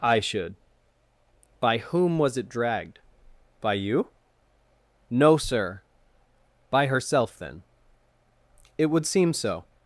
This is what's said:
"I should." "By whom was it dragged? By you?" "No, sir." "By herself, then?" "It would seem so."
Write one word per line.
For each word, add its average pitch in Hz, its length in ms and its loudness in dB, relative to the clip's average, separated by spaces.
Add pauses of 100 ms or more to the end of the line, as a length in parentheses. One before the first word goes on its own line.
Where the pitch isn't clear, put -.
"I 117 180 4
should." 95 360 -6 (1040)
"By 117 200 2
whom 170 400 0
was 135 180 0
it 113 120 -6
dragged? 117 500 -6 (600)
By 107 140 -2
you?" 101 360 -2 (1000)
"No, 151 280 6
sir." 101 440 -4 (880)
"By 139 180 2
herself, 131 500 0
then?" 76 260 -14 (1120)
"It 156 100 2
would 156 200 0
seem 175 260 2
so." 87 320 -4 (200)